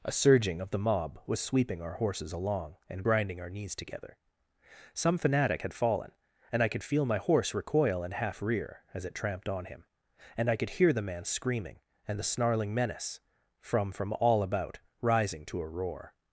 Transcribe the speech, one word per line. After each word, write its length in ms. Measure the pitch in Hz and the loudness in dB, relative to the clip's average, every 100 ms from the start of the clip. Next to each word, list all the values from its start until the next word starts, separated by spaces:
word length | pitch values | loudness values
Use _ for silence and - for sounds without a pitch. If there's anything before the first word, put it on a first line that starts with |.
A 80 | - | -4
surging 480 | - 139 135 107 85 | 4 8 8 6 -2
of 100 | 92 | -4
the 80 | 101 | -2
mob 400 | 107 98 78 - - | 2 0 -2 -8 -4
was 120 | 113 | -4
sweeping 400 | - 131 123 87 | 2 2 2 -2
our 160 | 85 | -6
horses 380 | 85 110 92 78 | -2 -2 -2 -6
along 440 | 85 95 98 78 85 _ | -4 -2 -2 -4 -14 _
and 160 | 95 | -2
grinding 380 | 101 110 101 87 | 2 2 0 -6
our 80 | 90 | -8
knees 260 | 98 101 | -8 -8
together. 420 | - - - - - _ _ _ _ _ - - | -8 -10 -10 -12 -18 _ _ _ _ _ -20 -16
Some 240 | - 170 175 | 0 0 2
fanatic 440 | 143 139 131 80 | 2 4 2 0
had 120 | 92 | -4
fallen, 400 | - 117 101 - _ _ _ _ | 0 2 2 -2 _ _ _ _
and 120 | 120 | 0
I 40 | 113 | 2
could 140 | - | 0
feel 240 | - 143 131 | 0 0 2
my 120 | 104 | 0
horse 360 | - 151 - | 4 4 4
recoil 480 | 107 - 151 131 90 | -4 0 2 2 0
and 120 | 90 | -4
half 280 | 98 110 - | -4 -4 -2
rear 420 | 104 110 - - _ | -2 0 -2 -12 _
as 140 | 95 87 | -8 -6
it 80 | |
tramped 340 | - 107 95 104 | -4 -4 -4 -4
on 180 | 95 90 | -6 -6
him, 200 | - _ _ _ _ - - | -14 _ _ _ _ -12 -2
and 140 | 117 | 0
I 60 | 113 | 2
could 140 | 110 | -2
hear 220 | - 175 | 4 4
the 100 | 117 | 4
man 220 | 101 87 | -2 -6
screaming 560 | - - 127 120 82 - _ _ - | -6 -4 -2 -2 -6 -14 _ _ -6
and 100 | 104 | -4
the 120 | - | -4
snarling 440 | - 120 113 104 | 0 2 2 0
menace 460 | 110 120 - - - _ _ _ _ | 0 0 -2 -10 -12 _ _ _ _
from 320 | - 117 98 | 0 0 0
from 200 | 92 101 | -4 -4
all 280 | 107 117 110 | 2 4 4
about 380 | 95 98 80 - _ _ | 2 -2 -4 -10 _ _
rising 460 | 117 113 104 78 76 | 2 4 2 -4 -6
to 140 | 92 | -6
a 80 | 80 | -4
roar. 460 | 82 92 76 - _ _ | -4 -4 -4 -12 _ _